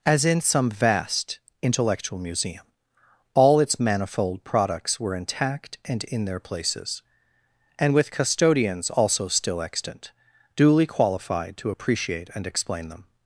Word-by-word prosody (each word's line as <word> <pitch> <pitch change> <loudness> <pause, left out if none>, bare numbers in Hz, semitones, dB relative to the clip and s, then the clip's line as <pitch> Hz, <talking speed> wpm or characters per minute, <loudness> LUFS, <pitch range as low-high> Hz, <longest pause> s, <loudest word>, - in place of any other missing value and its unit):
As 150 -1 +4
in 165 0 +3
some 135 -6 +3
vast 110 -1 0 0.2
intellectual 115 -6 -1
museum, 85 -1 -5 0.7
all 135 +3 +8
its 145 -2 +2
manifold 100 -4 -2
products - - -1
were 105 -4 -4
intact 135 - -5
and 120 -6 -4
in 110 -4 -5
their 95 -2 -6
places, - - -4 0.7
and 145 -1 +2
with 150 -1 +4
custodians 130 - +2
also - - +2
still 85 - 0
extant, 80 - -7 0.4
duly 150 +2 +6
qualified 90 - -2
to - - -5
appreciate 85 +1 -3
and - - -8
explain 80 -1 -4
them. 80 - -18
115 Hz, 130 wpm, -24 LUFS, 95-145 Hz, 0.7 s, all